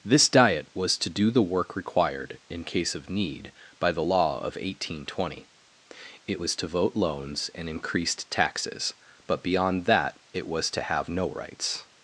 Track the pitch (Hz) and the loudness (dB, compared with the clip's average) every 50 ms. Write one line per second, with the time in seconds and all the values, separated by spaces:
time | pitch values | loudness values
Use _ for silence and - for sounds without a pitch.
0 | - 104 127 151 - - - 127 123 107 85 76 73 - _ 92 92 90 - - | 4 4 6 6 6 6 8 8 8 8 6 0 -4 -6 _ -4 -2 -2 0 -2
1 | - 90 80 98 104 110 120 131 104 87 92 90 - - - 98 - - - 92 | -4 -4 2 4 2 6 6 4 4 4 2 0 0 -2 -4 -8 -8 0 2 2
2 | 85 78 69 67 67 65 - - _ _ 87 87 82 - - 95 85 - - 80 | 2 2 0 -6 -10 -10 -12 -18 _ _ -10 -8 -8 -2 -2 0 0 0 -4 -8
3 | 69 - 92 101 101 78 69 55 - - _ - - - - _ 92 90 85 82 | -8 -4 -2 -2 -2 -2 -4 -8 -12 -16 _ -20 -20 -20 -6 _ 0 0 2 2
4 | 78 85 92 92 85 76 69 60 - 67 - - - 95 98 - - - 82 76 | 0 2 4 4 4 2 0 -2 -6 -6 -6 -6 -8 -8 -6 -6 -8 -8 -8 -8
5 | 71 - - - 92 78 73 - - _ _ _ _ _ _ _ _ _ - - | -10 -8 -4 -4 -4 -4 -4 -10 -16 _ _ _ _ _ _ _ _ _ -20 -18
6 | - - - - _ - 98 85 87 82 - - - 80 82 87 92 - - 110 | -18 -18 -20 -14 _ -6 -6 -4 -4 -4 -4 -4 -4 -2 0 2 2 2 2 0
7 | 92 80 73 71 69 71 73 - - - - - 85 82 78 82 - - - 90 | 0 0 -2 -4 -8 -8 -6 -6 -8 -8 -8 -10 -8 -8 -6 -6 -6 -2 -2 0
8 | 85 - - - - _ - - 82 73 - - - - - - - - - - | 0 0 -4 -6 -8 _ 0 0 0 0 0 -6 -8 -8 -8 -6 -8 -8 -8 -10
9 | - - - - - - 90 - - 87 90 92 92 95 92 92 87 113 110 92 | -20 -20 -20 -20 -2 -2 -2 -2 0 0 2 2 2 2 0 0 4 4 4 4
10 | 76 67 - - _ _ - 92 - - 82 80 80 - - - - - 85 73 | 4 0 -4 -8 _ _ -8 -8 -6 -2 -2 -2 -2 -2 -4 -4 -2 -2 -2 -2
11 | 73 - 85 90 92 76 - - - - - - - - - - - - _ _ | -2 -2 -2 -2 -2 -2 -4 -6 -10 -10 -10 -8 -6 -6 -6 -8 -12 -18 _ _